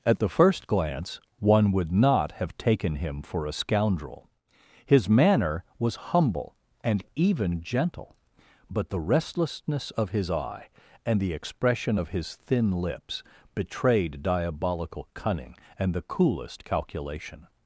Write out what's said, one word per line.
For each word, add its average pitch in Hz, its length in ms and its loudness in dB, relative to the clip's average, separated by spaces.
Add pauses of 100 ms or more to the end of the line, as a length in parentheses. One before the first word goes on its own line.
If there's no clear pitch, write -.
At 110 140 4
the 104 100 0
first - 360 4
glance 82 540 -2 (200)
one 104 320 6
would 90 200 0
not 101 420 2
have - 240 -6
taken 101 380 0
him 73 260 -4
for 78 240 -6
a 76 80 -6
scoundrel. 95 720 -2 (580)
His 123 220 6
manner 107 560 4 (140)
was 117 180 -2
humble, 107 640 -2 (260)
and 104 220 0 (120)
even 120 460 0
gentle; - 540 -4 (540)
but 95 200 -2
the 95 100 -2
restlessness 143 920 -2
of - 180 -2
his 98 200 -2
eye 82 380 -4 (360)
and 110 160 2
the 95 120 0
expression 113 680 -2
of 85 120 -2
his 87 260 -4
thin 113 380 0
lips - 500 -6 (320)
betrayed 90 680 0
diabolical 85 920 -2
cunning - 420 -4 (220)
and 92 160 0
the 92 80 -4
coolest 90 640 -2
calculation. 76 840 -6 (180)